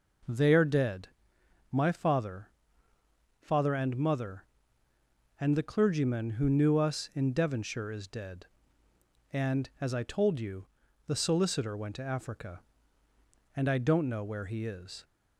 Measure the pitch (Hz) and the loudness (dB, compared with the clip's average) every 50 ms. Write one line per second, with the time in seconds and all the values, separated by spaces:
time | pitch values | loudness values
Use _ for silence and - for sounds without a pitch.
0 | _ _ _ _ - - 120 113 147 147 151 165 165 147 139 143 131 113 95 92 | _ _ _ _ -8 -6 0 2 6 8 8 8 6 6 4 2 2 0 -2 -8
1 | 90 - _ _ _ _ _ _ _ _ _ _ _ _ - 135 143 170 170 - | -12 -16 _ _ _ _ _ _ _ _ _ _ _ _ 0 2 2 2 0 0
2 | - 165 147 131 107 101 92 92 107 _ _ _ _ _ _ _ _ _ _ _ | 0 2 2 2 0 -4 -12 -14 -16 _ _ _ _ _ _ _ _ _ _ _
3 | _ _ _ _ _ _ _ _ _ - 160 147 143 143 143 135 131 131 123 123 | _ _ _ _ _ _ _ _ _ 2 2 4 4 4 2 2 0 0 0 0
4 | 147 160 151 123 117 98 95 98 _ _ _ _ _ _ _ _ _ _ _ _ | 0 0 0 0 -2 -8 -10 -14 _ _ _ _ _ _ _ _ _ _ _ _
5 | _ _ _ _ _ _ _ _ 143 143 147 143 120 - - 214 214 208 170 151 | _ _ _ _ _ _ _ _ 0 2 2 2 0 -2 2 2 2 4 4 2
6 | 139 127 120 117 113 113 110 110 143 139 139 143 147 151 151 151 151 156 147 - | 2 0 0 -2 -2 -4 -2 0 2 2 4 4 6 4 4 4 2 0 -2 -6
7 | - - _ 143 135 135 127 165 165 156 135 117 104 - - 123 107 104 110 107 | -10 -8 _ -2 -2 0 2 0 0 0 0 -4 -4 -6 -6 -8 -8 -8 -8 -10
8 | 98 - - 117 101 95 92 90 - _ _ _ _ _ _ _ _ _ _ _ | -10 -10 -10 -10 -10 -10 -12 -16 -18 _ _ _ _ _ _ _ _ _ _ _
9 | _ _ _ _ _ _ - 139 135 135 135 135 131 - _ _ 139 127 127 123 | _ _ _ _ _ _ -4 -2 -2 0 0 -2 -2 -4 _ _ -4 -4 -2 -4
10 | 120 - - - 208 208 170 123 113 101 95 95 98 _ _ _ _ _ _ _ | -4 -4 -2 0 2 2 2 0 -6 -6 -8 -10 -14 _ _ _ _ _ _ _
11 | _ - 147 - - - 160 170 190 180 - - 113 110 104 104 107 104 101 - | _ -6 -4 -2 0 2 2 2 2 0 0 -4 -4 -4 -6 -6 -8 -8 -8 -8
12 | 131 135 131 127 - - 110 _ - 95 87 - _ _ _ _ _ _ _ _ | -6 -6 -6 -6 -6 -10 -12 _ -12 -14 -14 -16 _ _ _ _ _ _ _ _
13 | _ _ _ _ _ _ _ _ _ _ _ 143 135 135 135 131 120 151 160 170 | _ _ _ _ _ _ _ _ _ _ _ -2 0 0 0 2 2 4 4 4
14 | 156 127 117 107 104 104 110 104 101 92 110 110 110 113 101 90 90 101 - - | 2 0 -2 -4 -4 -4 -6 -6 -6 -6 -6 -6 -6 -6 -8 -10 -14 -16 -16 -18
15 | - _ _ _ _ _ _ | -18 _ _ _ _ _ _